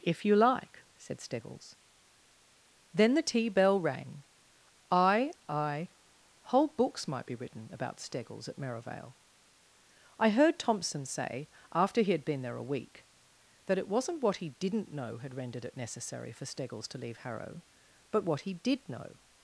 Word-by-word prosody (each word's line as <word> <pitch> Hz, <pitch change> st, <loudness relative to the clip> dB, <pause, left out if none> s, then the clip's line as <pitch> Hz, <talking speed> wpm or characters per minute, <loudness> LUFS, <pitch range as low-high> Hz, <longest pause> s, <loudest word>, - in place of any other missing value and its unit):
"If 170 Hz, +3 st, -1 dB
you 210 Hz, 0 st, +7 dB
like," 245 Hz, +4 st, +5 dB
said -, -, -11 dB
Steggles. -, -, -10 dB, 1.2 s
Then 220 Hz, +6 st, +7 dB
the 325 Hz, -, +5 dB
tea 230 Hz, -5 st, +2 dB
bell 195 Hz, -1 st, +6 dB
rang. 150 Hz, 0 st, -4 dB, 0.7 s
I 195 Hz, +9 st, +6 dB, 0.2 s
I 150 Hz, +3 st, -2 dB, 0.5 s
Whole 270 Hz, +5 st, +5 dB
books 260 Hz, -3 st, 0 dB
might -, -, -5 dB
be 125 Hz, -, -7 dB
written 110 Hz, -1 st, -12 dB
about -, -, -7 dB
Steggles -, -, -9 dB
at -, -, -10 dB
Merivale. 120 Hz, -3 st, -9 dB, 1.0 s
I 220 Hz, 0 st, +6 dB
heard 305 Hz, +8 st, +6 dB
Thompson 175 Hz, -, 0 dB
say, 130 Hz, +1 st, -5 dB, 0.2 s
after 190 Hz, +7 st, +4 dB
he 205 Hz, -3 st, +4 dB
had 160 Hz, -6 st, 0 dB
been 150 Hz, -2 st, -2 dB
there 120 Hz, -2 st, -6 dB
a -, -, -8 dB
week, 135 Hz, -1 st, -6 dB, 0.6 s
that 190 Hz, -1 st, +2 dB
it 190 Hz, -, -3 dB
wasn't 260 Hz, -, 0 dB
what 205 Hz, -5 st, +3 dB
he 170 Hz, -4 st, -7 dB
didn't 190 Hz, -, -3 dB
know 120 Hz, -5 st, -7 dB
had 130 Hz, +1 st, -12 dB
rendered 125 Hz, -2 st, -8 dB
it -, -, -12 dB
necessary 115 Hz, -, -8 dB
for -, -, -12 dB
Steggles -, -, -7 dB
to -, -, -11 dB
leave 115 Hz, -1 st, -9 dB
Harrow, 125 Hz, +8 st, -10 dB, 0.5 s
but 215 Hz, -2 st, +2 dB
what 155 Hz, -4 st, 0 dB
he 195 Hz, -, -6 dB
did 255 Hz, +10 st, -1 dB
know. -, -, -12 dB
175 Hz, 165 wpm, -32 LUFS, 135-220 Hz, 1.2 s, you